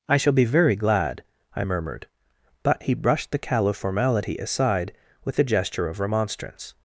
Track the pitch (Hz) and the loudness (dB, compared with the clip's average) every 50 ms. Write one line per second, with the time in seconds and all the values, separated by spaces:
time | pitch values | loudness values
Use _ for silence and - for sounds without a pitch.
0 | _ - 143 143 - 147 139 135 123 113 127 165 175 139 101 101 110 107 107 98 | _ 2 2 4 4 4 4 4 4 4 4 4 4 4 2 2 2 2 2 2
1 | 85 67 62 - _ _ _ _ _ _ - - 95 95 92 87 82 78 60 62 | 2 -2 -4 -8 _ _ _ _ _ _ -6 -6 -4 -2 -2 -2 -4 -6 -8 -10
2 | - _ _ _ _ _ _ _ _ _ _ _ _ 143 - - - - 127 117 | -14 _ _ _ _ _ _ _ _ _ _ _ _ -2 -2 -2 -2 -4 -4 0
3 | 113 117 143 156 - _ - 143 - - 131 117 101 101 101 - - 95 95 98 | 2 0 0 0 -2 _ -6 -6 -4 -2 0 2 2 0 0 -2 -4 -2 0 0
4 | 120 135 120 104 - - 82 - - - - - 135 120 101 92 87 - - _ | 0 2 0 0 -2 -4 -6 -6 -6 -6 -2 0 0 0 0 0 -2 -6 -10 _
5 | _ _ _ _ - - - - 143 123 110 98 92 - - - 87 80 82 101 | _ _ _ _ -8 -4 0 0 2 2 2 0 0 -2 -4 -4 -4 -4 -2 -4
6 | 101 101 107 110 110 98 - - - - - - - - - _ _ _ | -2 0 0 -2 -2 -2 -6 -10 -10 -12 -12 -16 -18 -18 -18 _ _ _